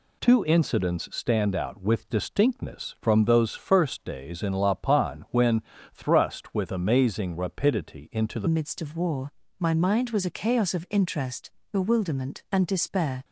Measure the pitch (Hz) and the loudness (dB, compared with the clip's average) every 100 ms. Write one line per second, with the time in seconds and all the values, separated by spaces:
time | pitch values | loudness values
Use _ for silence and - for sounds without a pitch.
0 | _ _ - 247 156 170 151 113 90 87 | _ _ 4 4 4 2 2 0 0 -2
1 | - - - 110 104 92 67 98 95 113 | -6 -8 -2 0 2 0 -4 -4 -2 -2
2 | _ 107 - - 240 - - 113 - - | _ -4 -2 2 2 0 -10 -10 -14 -4
3 | - 107 110 120 113 - - 190 151 - | 2 4 6 4 2 -4 2 2 2 -4
4 | - 67 71 85 101 95 98 92 - 143 | -10 -10 -8 -6 -2 0 0 0 0 0
5 | 82 73 - 123 120 113 - - - - | 0 -6 -4 2 2 2 -2 -20 -20 -10
6 | - 160 90 - - 107 92 92 92 127 | 2 2 2 -4 -6 -6 -4 -2 2 2
7 | 127 104 92 82 90 - 143 117 - 69 | 2 0 -6 -4 -6 0 0 0 -6 -16
8 | 73 113 110 113 101 160 151 - 147 165 | -8 -4 -2 -2 0 -2 -4 -8 -8 -4
9 | 175 139 135 - _ _ 165 160 180 220 | -4 -4 -6 -12 _ _ 0 2 2 0
10 | 247 220 175 - 220 247 196 175 170 202 | 0 -2 -4 -4 -2 0 0 -4 -2 0
11 | 180 151 127 - - - _ 196 185 233 | 0 -2 -4 -6 -16 -20 _ -4 0 0
12 | 175 135 131 - _ 190 185 190 - 190 | 0 -2 -4 -8 _ 0 2 -2 -2 -2
13 | 151 131 - | -2 -4 -8